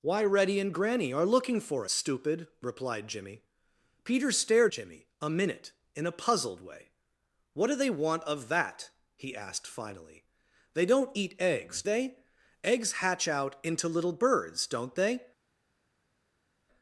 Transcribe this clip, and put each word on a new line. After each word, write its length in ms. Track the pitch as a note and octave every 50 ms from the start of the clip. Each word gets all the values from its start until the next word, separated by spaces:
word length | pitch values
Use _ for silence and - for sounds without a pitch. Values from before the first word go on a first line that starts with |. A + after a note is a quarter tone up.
"Why, 220 | - D3 F#3 G#3 G#3+
Reddy 360 | G3+ G3 G3+ G3 F#3+ G3+ G3
and 140 | G3 G3+ D#3+
Granny 400 | D#3+ G3 A3 B3 B3 F3 B2+ B2+
are 140 | D3 E3+
looking 340 | G3 A#3 B3+ B3 - A#3+ G#3+
for 240 | - - D3+ B2+ G#2 F#2+
stupid," 560 | - - - D3+ C3+ B2+ - D3+ D#3 E3+ E3 - _ _
replied 460 | - B2 A#2 - B2+ B2+ A2+ G#2+ G#2
Jimmy. 340 | A2 A2 G#2 F#2+ G2 G#2 A2+ _ _ _ _ _ _ _ _ _ _ _ _ _
Peter 260 | - B3 C4 C#4 C4+
stared 420 | G3 - - - A3 A#3 A#3+ G3+
Jimmy 340 | - A#2+ G#2 F2+ D#2+ D2+ _ _ _ _
a 80 | D3+ D3+
minute 420 | D#3+ F3 G3+ E3+ G2+ - - - _ _ _ _ _
in 140 | D3 D#3
a 40 | E3+
puzzled 500 | E3+ - - - A#3+ F3 B2 A2+ F#2 F2
way. 280 | F#2 F2 D2 - - _ _ _ _ _ _ _ _ _ _ _ _ _ _
"What 140 | C#3 G3+
do 80 | A#3 D4
they 160 | B3+ C#4 C4
want 320 | G3+ C#3+ D3+ D#3+ D#3+ E3 -
of 240 | D3 D3+ D3 B2
that?" 420 | A2 D#3 F3 D#3 F#2+ - - - - _ _ _ _ _
he 200 | _ - C3+ A#2+
asked 320 | G#2 G#2 F#2+ G2 - -
finally. 560 | - - - A2+ G#2 G2 F2 D#2+ D#2 D#2 - _ _ _ _ _ _ _ _ _ _ _
"They 100 | D#3+ F3+
don't 320 | F3+ B3 C4+ C4 C4 -
eat 240 | G#3 G3 F3+ - -
eggs, 440 | F3+ F#3 D3+ G#2+ G2+ - - -
they?" 360 | - G3+ G#3+ A#3 C4 C4 B3+ - _ _ _ _ _ _ _ _
"Eggs 300 | - F3+ A#3+ B3 A3+ - - -
hatch 240 | F#3 F#3 F3+ F3+ -
out 300 | E3+ D3+ C#3+ C#3 C#3 - - -
into 240 | E3 E3 D#3 - E3+
little 240 | D#3+ E3+ E3 F3+
birds, 560 | E3 - A#3+ C4 B3 D3+ F2 E2 - - - -
don't 260 | - A#2 A#2+ B2+ -
they?" 320 | - F#3+ G#3+ B3 B3 - - _ _ _ _ _ _ _ _ _ _ _ _ _ _ _ _ _ _ _ _ _ _ _ _ _ _ _ _ _ _